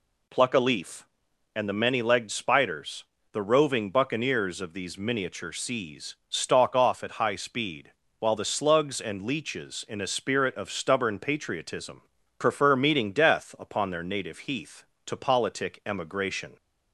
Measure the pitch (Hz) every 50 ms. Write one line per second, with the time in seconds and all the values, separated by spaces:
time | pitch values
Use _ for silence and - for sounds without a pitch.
0 | _ _ _ _ _ _ - - 127 123 - 135 123 131 127 95 80 - - -
1 | - _ _ _ _ _ _ _ _ _ _ 110 107 101 98 104 117 123 135 123
2 | 113 117 120 123 113 104 - - - - 123 139 131 98 82 73 69 - - -
3 | - _ _ _ _ _ _ 110 101 98 120 139 156 143 131 117 107 98 85 131
4 | 135 131 120 110 120 135 135 117 101 92 85 85 95 82 80 95 90 87 78 92
5 | 98 113 120 110 90 85 - - - 82 - - - - 120 113 92 78 71 69
6 | - - - _ _ _ - - - - 147 127 123 - - 127 127 113 98 -
7 | - 95 - - 117 107 101 90 - - - 123 113 95 78 73 - - _ _
8 | _ _ _ _ 110 110 110 104 98 - - - 143 151 156 156 151 143 123 -
9 | 90 - 104 95 95 117 143 160 - - - 87 73 67 - - - - 117 104
10 | 95 90 - - _ 139 135 135 135 127 - 101 95 - - - - - 135 127
11 | 120 110 104 92 - 143 147 151 - - 101 80 - - - 85 - - 65 62
12 | _ _ _ _ _ _ _ _ - 123 - - 143 143 139 127 135 151 160 139
13 | 110 101 95 135 156 156 101 - - - - - 95 _ - 110 101 95 90 85
14 | 85 90 101 104 90 82 76 - - - 139 120 - - - - - _ _ _
15 | _ - - - - - 127 127 113 95 - - 101 87 - - _ 107 104 95
16 | 85 78 95 98 98 95 - - - 76 73 _ _ _ _ _ _ _